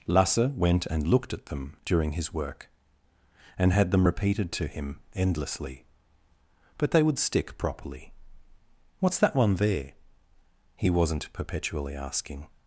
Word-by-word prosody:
Lasse 95 Hz, +4 st, +5 dB, 0.2 s
went 90 Hz, -3 st, +2 dB
and 80 Hz, -1 st, -2 dB
looked 125 Hz, +9 st, +3 dB
at -, -, -9 dB
them 70 Hz, 0 st, -8 dB
during 80 Hz, -4 st, +1 dB
his 80 Hz, -1 st, -4 dB
work, 75 Hz, -3 st, -7 dB, 0.9 s
and 90 Hz, -1 st, +4 dB
had 100 Hz, -1 st, +3 dB
them 95 Hz, -1 st, +5 dB
repeated 100 Hz, +1 st, +1 dB
to -, -, -2 dB
him 70 Hz, -2 st, -8 dB
endlessly; 75 Hz, -7 st, -3 dB, 0.9 s
but 150 Hz, -, 0 dB
they 165 Hz, -, +7 dB
would 155 Hz, -3 st, +2 dB
stick -, -, 0 dB
properly. 70 Hz, -2 st, -7 dB, 0.9 s
"What's 185 Hz, -1 st, +2 dB
that -, -, +4 dB
one 110 Hz, -7 st, +4 dB
there?" 90 Hz, -9 st, 0 dB, 0.8 s
he 95 Hz, -, +1 dB
wasn't 85 Hz, -3 st, 0 dB
perpetually 70 Hz, -1 st, -5 dB
asking. 70 Hz, +2 st, -5 dB
85 Hz, 135 wpm, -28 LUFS, 75-95 Hz, 0.9 s, they